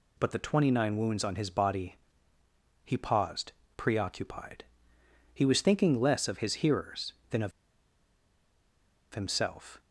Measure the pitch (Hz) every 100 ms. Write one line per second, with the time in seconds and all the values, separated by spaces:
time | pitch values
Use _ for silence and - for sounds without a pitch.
0 | _ _ 131 113 - 151 143 123 110 104
1 | 113 107 104 92 101 104 98 98 90 -
2 | _ _ _ _ _ _ _ _ - 131
3 | - 110 87 76 - _ _ - - 110
4 | 95 - - - - - - _ _ _
5 | _ _ _ - 135 127 - 202 185 123
6 | 135 135 - 98 110 - 156 117 - -
7 | - - _ 113 104 _ _ _ _ _
8 | _ _ _ _ _ _ _ _ _ _
9 | _ - 98 - 95 - - - _